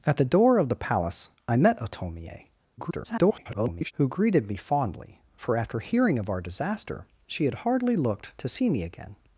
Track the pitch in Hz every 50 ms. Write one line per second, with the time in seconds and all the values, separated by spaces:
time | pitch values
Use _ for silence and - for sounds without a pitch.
0 | _ 156 143 - 139 127 - 185 226 254 254 220 156 120 110 - - - 120 98
1 | 85 85 - - - - _ _ _ - 117 120 147 107 - - 113 107 - -
2 | 90 87 82 85 82 78 - - - _ _ _ _ _ _ - - - - -
3 | - - 220 233 165 196 - - - - - 98 110 - 82 85 - - _ -
4 | 147 127 - 175 208 233 185 151 110 101 104 95 - - 147 143 131 104 80 -
5 | - - - _ _ _ _ _ - - 113 117 113 - - 113 - - - 240
6 | 254 220 151 117 101 104 95 92 90 90 90 - 139 185 214 208 - - - -
7 | - _ _ _ _ _ - - 156 131 131 - - 233 254 254 247 247 240 190
8 | 135 117 101 - - - _ - - 160 - - 254 240 160 104 82 85 - -
9 | - - 101 _ _ _ _